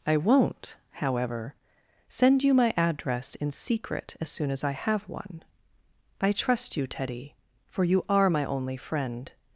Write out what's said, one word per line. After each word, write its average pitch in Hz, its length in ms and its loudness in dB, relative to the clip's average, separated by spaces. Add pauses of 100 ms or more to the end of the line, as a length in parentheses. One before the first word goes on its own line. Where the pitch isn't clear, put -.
I 156 120 2
won't, 202 600 2 (140)
however, 123 640 -4 (540)
send 269 340 4
you 277 100 4
my 240 220 4
address 151 600 -2
in 147 160 -2
secret - 680 -6
as 156 100 -4
soon 143 220 -2
as 135 120 -4
I 143 80 0
have 208 360 -4
one. - 360 -12 (760)
I 196 120 2
trust - 440 -2
you, 139 120 -2
Teddy, 127 480 -8 (340)
for - 140 -2
you 180 260 4
are 196 200 4
my 151 160 2
only 131 320 -4
friend. 127 540 -4 (240)